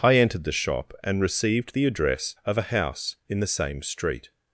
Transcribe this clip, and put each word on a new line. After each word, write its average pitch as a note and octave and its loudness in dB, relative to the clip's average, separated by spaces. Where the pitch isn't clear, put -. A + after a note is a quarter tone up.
I C3 6
entered A2+ 4
the D#2 -2
shop, - -4
and G2 0
received A2 0
the C#3 2
address D#2 0
of G#2 0
a G#2+ 0
house F2+ -4
in G2+ -2
the G2+ 0
same C#2+ -4
street. - -4